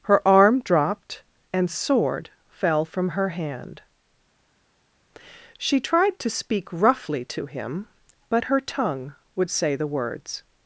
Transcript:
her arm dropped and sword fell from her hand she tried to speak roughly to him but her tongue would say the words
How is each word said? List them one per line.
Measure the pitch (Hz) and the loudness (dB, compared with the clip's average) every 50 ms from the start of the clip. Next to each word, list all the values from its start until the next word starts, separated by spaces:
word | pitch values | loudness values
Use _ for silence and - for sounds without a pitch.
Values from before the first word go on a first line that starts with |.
| _ | _
her | - 202 - - | 4 2 4 6
arm | 196 196 190 196 208 240 262 | 6 8 8 8 6 6 2
dropped | - - 180 156 147 165 208 _ _ - - - _ _ _ _ _ _ - | 0 2 2 2 2 2 -2 _ _ -18 -18 -18 _ _ _ _ _ _ -2
and | 185 180 175 | -2 -2 -2
sword | - - - - 277 240 160 131 139 147 160 - _ _ _ _ | -2 -6 -2 0 2 2 2 0 -2 -6 -8 -14 _ _ _ _
fell | _ - - 170 156 151 160 | _ -2 0 2 2 0 0
from | - - 185 180 180 | -2 -4 -4 -2 -2
her | 151 196 190 190 | -2 -2 -4 -2
hand | 160 180 160 147 135 123 - - - - _ _ _ _ _ _ _ _ _ _ _ _ _ _ _ _ _ _ _ _ _ _ _ _ _ _ _ - - - - - - - - | -4 -6 -6 -6 -8 -10 -12 -14 -16 -18 _ _ _ _ _ _ _ _ _ _ _ _ _ _ _ _ _ _ _ _ _ _ _ _ _ _ _ -20 -20 -20 -20 -20 -20 -20 -14
she | - - - 277 262 | -8 -2 0 0 0
tried | - - - 330 381 415 370 _ | 0 2 2 2 2 2 0 _
to | - 233 | -6 -6
speak | - - - _ 220 196 175 - | -6 -6 -4 _ -4 -4 -4 -6
roughly | 175 165 196 233 262 - - - 151 127 123 | -2 2 4 2 2 2 -4 -6 -6 -6 -6
to | - - 165 156 | -6 -8 -8 -8
him | 131 135 131 107 110 139 185 214 _ _ _ _ _ _ _ _ _ | -8 -8 -8 -6 -6 -6 -8 -8 _ _ _ _ _ _ _ _ _
but | 226 233 - | -2 -2 0
her | - 269 269 | 0 -2 -2
tongue | 269 - - - 247 175 139 135 127 143 - _ _ _ _ | -2 -4 -4 -2 -2 -2 -2 -4 -8 -12 -14 _ _ _ _
would | 190 185 175 | -4 -2 -2
say | - - 175 151 139 | -2 -2 0 0 0
the | 135 156 | -2 -2
words | 147 147 139 120 117 120 - _ - - - _ _ _ _ _ | -2 -2 -2 -2 -4 -6 -8 _ -12 -14 -14 _ _ _ _ _